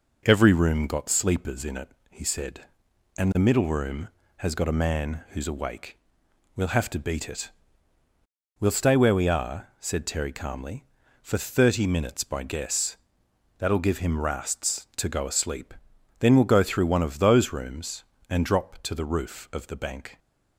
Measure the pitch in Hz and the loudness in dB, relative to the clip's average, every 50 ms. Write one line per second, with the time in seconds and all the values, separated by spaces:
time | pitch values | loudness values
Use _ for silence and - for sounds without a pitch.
0 | _ _ _ _ _ 110 110 98 113 107 90 82 85 82 78 78 76 71 - 76 | _ _ _ _ _ 4 6 10 10 8 8 8 4 4 4 2 0 -2 -4 -6
1 | - - - - - 95 90 82 - 76 65 67 71 76 65 65 69 _ _ _ | -4 -2 -2 0 0 0 0 0 -2 -8 -10 -8 -8 -8 -8 -8 -12 _ _ _
2 | _ _ _ - 78 - - - 71 65 - - - _ _ _ _ _ _ _ | _ _ _ -10 -8 -6 -6 -6 -8 -10 -12 -16 -20 _ _ _ _ _ _ _
3 | _ _ _ - 95 95 92 90 95 117 127 127 92 78 78 73 71 67 67 71 | _ _ _ -2 -2 0 2 4 4 4 4 2 2 0 -2 -2 -2 -4 -6 -8
4 | 95 - _ _ _ _ _ - - 87 78 - 87 80 78 80 82 82 80 78 | -10 -12 _ _ _ _ _ -6 -6 -6 -2 -2 -2 0 0 0 0 0 0 -2
5 | 73 76 78 76 - - - 78 71 80 73 67 71 65 58 57 - - - _ | -4 -6 -8 -10 -12 -10 -8 -8 -6 -6 -6 -6 -8 -8 -8 -10 -18 -20 -20 _
6 | _ _ _ _ _ _ _ _ _ _ _ - 92 90 - 123 - - - 82 | _ _ _ _ _ _ _ _ _ _ _ -6 -4 0 0 -2 -2 -2 -6 -6
7 | 76 85 82 78 - - 71 - - - _ _ _ _ _ _ _ _ _ _ | -4 -4 -6 -6 -6 -10 -12 -14 -14 -16 _ _ _ _ _ _ _ _ _ _
8 | _ _ _ _ _ _ _ _ _ _ _ _ 104 101 - - - 135 135 135 | _ _ _ _ _ _ _ _ _ _ _ _ -2 0 0 2 2 4 4 6
9 | 123 113 101 92 90 87 87 76 62 60 69 92 - _ _ _ - - - 82 | 6 4 4 4 2 2 2 0 -2 -6 -10 -12 -14 _ _ _ -10 -6 -6 -6
10 | 78 - - 82 73 71 67 - 82 69 65 67 65 71 101 135 _ _ _ _ | -6 -6 -6 -6 -6 -6 -8 -8 -10 -8 -8 -8 -10 -12 -12 -14 _ _ _ _
11 | _ _ _ _ _ - - 101 - - - - 127 120 107 117 104 92 90 82 | _ _ _ _ _ -6 -4 -4 -4 -2 4 4 4 4 4 2 0 0 0 0
12 | 73 - - - - _ 73 69 65 67 - 76 67 - - - - - - _ | -2 -4 -8 -10 -8 _ -6 -8 -6 -6 -6 -8 -6 -4 -4 -4 -4 -6 -8 _
13 | _ _ _ _ _ _ _ _ _ _ _ _ 95 92 101 98 87 98 90 - | _ _ _ _ _ _ _ _ _ _ _ _ -2 0 0 2 2 0 0 0
14 | 90 87 80 76 76 76 71 65 - - - _ - - - - - _ _ - | 0 0 0 0 0 -2 -4 -4 -6 -8 -8 _ -4 -6 -6 -6 -10 _ _ -8
15 | - 82 - 73 69 65 - - - 87 73 64 60 _ - - _ _ _ _ | -6 -4 -4 -4 -6 -2 -4 -4 -4 -4 -6 -8 -10 _ -20 -20 _ _ _ _
16 | _ _ _ _ - 117 131 135 120 98 113 101 92 - - 104 92 82 90 87 | _ _ _ _ 4 6 6 6 6 6 6 4 4 2 0 0 2 2 2 2
17 | 82 73 69 73 95 104 117 127 101 - 80 69 64 64 65 78 82 - - - | 2 0 0 2 4 6 6 6 4 2 -6 -10 -10 -10 -12 -12 -12 -12 -14 -14
18 | _ _ _ _ _ _ 92 87 82 - 101 92 - - - - - - 85 80 | _ _ _ _ _ _ 0 0 2 2 0 0 0 -4 -20 -14 -10 -10 -8 -6
19 | 80 73 82 82 65 - - - - - - 73 - - 76 69 - 71 67 65 | -4 -2 -2 -4 -4 -6 -12 -18 -18 -12 -12 -12 -10 -10 -10 -8 -8 -10 -10 -12
20 | - - - _ _ _ _ _ _ _ _ | -16 -18 -20 _ _ _ _ _ _ _ _